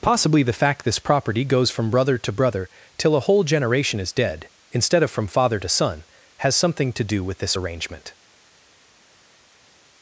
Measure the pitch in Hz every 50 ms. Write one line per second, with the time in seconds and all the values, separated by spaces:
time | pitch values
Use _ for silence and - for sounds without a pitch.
0 | - 208 240 233 - 165 151 156 135 120 110 - 143 143 143 - - 120 107 -
1 | - - 147 139 - - 104 117 135 135 131 127 127 117 - - 113 110 110 123
2 | 131 139 135 117 - - 107 98 131 123 110 98 92 - _ - - - _ -
3 | - 160 151 139 - - 196 208 190 139 156 151 135 113 120 139 139 - - 104
4 | 92 - - - 120 95 78 78 - - _ _ _ _ - 120 - - - 170
5 | 156 131 - - 107 101 - 135 127 120 110 98 92 92 - - - 117 85 73
6 | - _ _ _ _ _ _ - - 139 - - - 175 165 - 143 127 113 -
7 | 113 101 107 101 92 95 98 - - 95 - 95 90 87 85 82 - - 85 76
8 | - - - _ _ _ _ _ _ _ _ _ _ _ _ _ _ _ _ _
9 | _ _ _ _ _ _ _ _ _ _ _ _ _ _ _ _ _ _ _ _